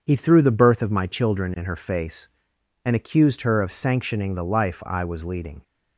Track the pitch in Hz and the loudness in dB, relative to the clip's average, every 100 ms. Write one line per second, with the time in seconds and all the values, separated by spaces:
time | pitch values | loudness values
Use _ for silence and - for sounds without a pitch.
0 | - 143 - 165 139 110 120 117 110 101 | 0 0 6 6 6 6 4 4 0 -2
1 | 92 - 117 98 92 87 87 85 - 90 | -4 -2 -2 0 -4 -6 -8 -8 -6 -6
2 | 80 - - _ _ _ _ _ 123 117 | -4 -10 -16 _ _ _ _ _ -2 -2
3 | - 156 151 123 120 110 95 - 131 127 | 0 2 4 2 0 0 0 -2 -2 -2
4 | - 107 98 90 87 110 98 - - 92 | -2 -4 -4 -4 -2 -2 -2 -6 -8 -6
5 | 87 85 85 90 80 71 _ _ _ | -4 -6 -6 -8 -8 -14 _ _ _